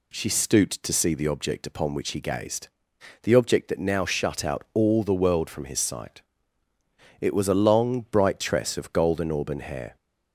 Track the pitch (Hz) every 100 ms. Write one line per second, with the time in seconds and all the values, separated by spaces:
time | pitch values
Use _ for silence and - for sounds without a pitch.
0 | _ - 107 - - 110 87 - - 80
1 | 87 73 76 71 - - - - 78 71
2 | - 73 73 62 - - - _ _ _
3 | - - - 123 117 110 - - 95 98
4 | 87 - 92 - 80 71 - 110 107 113
5 | 98 95 90 87 80 - 67 65 - 60
6 | 50 - _ _ _ _ _ _ _ _
7 | - _ 95 98 98 95 107 110 120 127
8 | 110 107 98 - - 78 - - - 87
9 | 82 80 80 76 71 71 67 67 57 _
10 | _ _ _